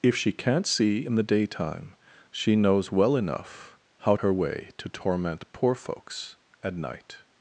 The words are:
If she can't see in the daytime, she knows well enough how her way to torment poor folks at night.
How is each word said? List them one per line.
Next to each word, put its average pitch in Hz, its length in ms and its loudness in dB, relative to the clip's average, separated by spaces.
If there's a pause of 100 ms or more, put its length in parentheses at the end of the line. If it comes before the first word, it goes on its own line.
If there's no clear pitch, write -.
If 123 120 6
she - 160 0
can't 135 340 0
see 107 420 0
in 117 120 -2
the 110 60 2
daytime, 98 720 -2 (340)
she - 240 2
knows 98 380 4
well 110 240 4
enough - 600 -6 (220)
how 104 160 4
her 101 180 2
way 92 440 -2
to - 120 -10
torment 90 640 -4
poor 127 200 0
folks - 640 -10 (280)
at 92 120 -4
night. 69 440 -10 (220)